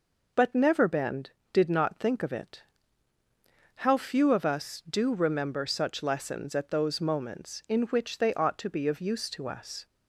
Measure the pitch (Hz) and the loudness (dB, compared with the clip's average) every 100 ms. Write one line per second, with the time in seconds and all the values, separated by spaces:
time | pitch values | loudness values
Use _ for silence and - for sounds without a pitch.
0 | _ _ _ - 247 247 285 320 202 156 | _ _ _ 2 2 4 4 4 2 2
1 | 131 135 135 _ _ 190 170 165 151 - | 0 -4 -10 _ _ 2 4 4 2 0
2 | 220 247 143 120 - - _ _ _ _ | -2 -2 -4 -6 -8 -18 _ _ _ _
3 | _ _ _ _ _ _ _ - 254 269 | _ _ _ _ _ _ _ -2 2 2
4 | - 254 285 214 160 143 - - - 202 | 2 2 4 4 2 -2 -6 -14 -6 -2
5 | 254 208 165 151 143 139 139 - 151 - | 0 2 0 0 -2 -4 -4 -2 -2 -2
6 | 143 139 - - 143 143 147 156 156 - | -2 -2 -4 -8 -4 -4 -2 0 0 0
7 | 160 151 120 - - - - 226 233 240 | -2 -2 -4 -10 -12 -14 -2 0 2 0
8 | 233 - 226 - 156 - 196 156 143 147 | -2 -2 0 2 0 0 -6 -2 -2 -2
9 | 185 220 - - 127 123 - - - _ | -4 -4 -6 -8 -8 -10 -12 -14 -16 _